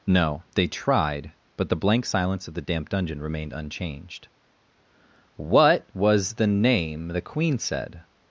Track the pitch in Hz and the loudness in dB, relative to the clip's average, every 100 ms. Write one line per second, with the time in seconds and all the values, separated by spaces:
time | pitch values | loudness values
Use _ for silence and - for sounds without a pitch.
0 | - 90 80 76 - - 87 - - 127 | 4 4 4 -2 -4 0 0 -2 0 2
1 | 76 73 80 _ _ - 92 85 98 117 | 2 -2 -8 _ _ -6 -2 2 2 2
2 | 123 98 90 95 - 82 71 82 76 98 | 0 0 0 -2 -6 -10 -4 -4 -2 -4
3 | 85 73 76 78 76 65 76 - 87 71 | -4 -6 -6 -6 -6 -8 -10 -8 -8 -8
4 | 90 - - _ _ _ _ _ _ _ | -14 -18 -20 _ _ _ _ _ _ _
5 | _ _ _ - 76 120 151 175 - 95 | _ _ _ -12 2 6 6 4 -2 0
6 | 104 107 95 - 107 101 120 113 80 78 | 4 4 0 0 2 4 4 2 0 -6
7 | 82 87 - 151 165 131 - 69 - 85 | -4 -6 -4 -4 -2 -2 -2 -6 -6 -12
8 | - _ _ | -20 _ _